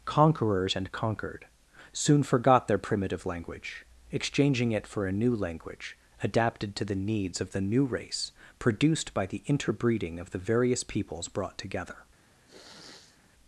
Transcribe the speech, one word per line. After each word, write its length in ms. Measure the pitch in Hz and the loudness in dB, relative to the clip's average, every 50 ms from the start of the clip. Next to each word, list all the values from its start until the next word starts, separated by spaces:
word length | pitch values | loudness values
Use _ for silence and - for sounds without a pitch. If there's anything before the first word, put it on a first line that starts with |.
| - | -8
Conquerors 680 | - - 147 151 160 156 - 117 107 101 92 92 95 - | 0 4 6 6 6 6 4 2 2 2 2 0 0 -2
and 160 | 95 95 - | -4 -4 -6
conquered 540 | - - - 110 104 - - - - - - - _ _ _ _ _ - - - - | -6 -4 -2 -2 -2 -2 -6 -10 -10 -12 -18 -20 _ _ _ _ _ -20 -20 -14 -8
soon 300 | - - - 147 147 135 | -2 4 4 6 4 4
forgot 440 | - - 123 117 135 127 120 - | 4 2 4 6 6 6 6 6
their 120 | - 107 95 | 2 0 0
primitive 480 | - - 117 101 95 95 - 90 - | 2 0 0 0 0 -2 -4 -4 -4
language, 580 | 92 87 85 80 - - - - - - - - - - - - - | -6 -6 -6 -10 -12 -12 -12 -12 -14 -14 -14 -18 -20 -20 -20 -14 -8
exchanging 600 | - 139 - - - - 139 143 135 117 123 117 | -6 -6 -6 -2 2 2 4 4 4 2 2 0
it 160 | 110 104 - | 0 -2 -4
for 180 | - - 110 101 | -4 -4 -2 -2
a 60 | 92 | 0
new 240 | 92 101 113 123 120 | 0 2 2 2 2
language 600 | 104 95 85 82 80 - - - - - - - _ _ _ _ - - | 0 -2 -6 -6 -10 -12 -14 -14 -14 -14 -16 -16 _ _ _ _ -4 -4
adapted 520 | 107 - 117 113 117 - - - 101 98 | 0 2 2 2 2 0 -2 -8 -8 -4
to 100 | - 110 | -6 -4
the 100 | 98 104 | -2 -2
needs 440 | 95 95 104 110 104 98 90 85 - | -2 0 0 0 0 -2 -2 -4 -6
of 120 | 101 - | -8 -4
the 100 | - 98 | -4 -4
new 240 | 95 98 110 131 143 | -2 2 2 2 2
race 460 | 123 107 - - - - - - - _ - - - - | 2 -2 -6 -6 -8 -8 -8 -8 -8 _ -20 -20 -20 -16
produced 560 | _ - 123 110 - 143 156 160 - - - - | _ 0 0 2 4 4 2 2 2 -4 -4 -2
by 120 | 113 98 | -2 -2
the 160 | 92 - 101 - | -2 -6 -8 -2
interbreeding 760 | - 143 139 - - 110 - - 120 113 104 95 82 82 85 | 0 0 0 0 -2 -2 0 2 0 2 2 -2 -6 -6 -10
of 120 | 87 - | -10 -8
the 80 | - 95 | -8 -6
various 440 | 90 113 113 120 127 123 123 - - | -2 0 2 2 4 2 0 0 -4
peoples 440 | - - 110 - - 78 82 - | -4 -4 -4 -4 -4 -6 -10 -10
brought 300 | - - 104 95 - - | -6 -6 -6 -6 -6 -8
together. 480 | - - 98 - 95 87 - - - - _ _ _ _ _ _ _ _ _ - - - - - - - - - - - - _ _ _ _ _ _ _ | -12 -10 -8 -8 -8 -8 -10 -14 -18 -20 _ _ _ _ _ _ _ _ _ -20 -20 -20 -20 -20 -20 -20 -20 -20 -20 -20 -20 _ _ _ _ _ _ _